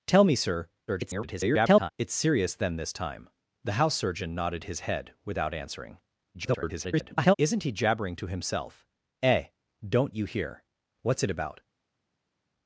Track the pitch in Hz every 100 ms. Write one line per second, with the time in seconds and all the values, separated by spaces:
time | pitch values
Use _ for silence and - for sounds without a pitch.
0 | - 185 196 135 - 85 80 _ - 95
1 | - 95 110 92 95 107 117 208 - -
2 | 117 - 160 135 90 - 95 82 76 -
3 | 80 57 60 _ _ _ 107 101 156 -
4 | 101 85 85 85 87 85 - 82 - 80
5 | 65 _ - 92 78 80 67 - 58 -
6 | _ _ _ 90 - - 82 85 92 156
7 | - - 135 196 151 214 143 98 107 110
8 | 98 87 90 92 - 95 64 - _ _
9 | _ _ 131 101 71 _ _ _ 104 120
10 | 139 110 101 110 76 - _ _ _ _
11 | 113 127 110 82 76 - _ _ _ _
12 | _ _ _ _ _ _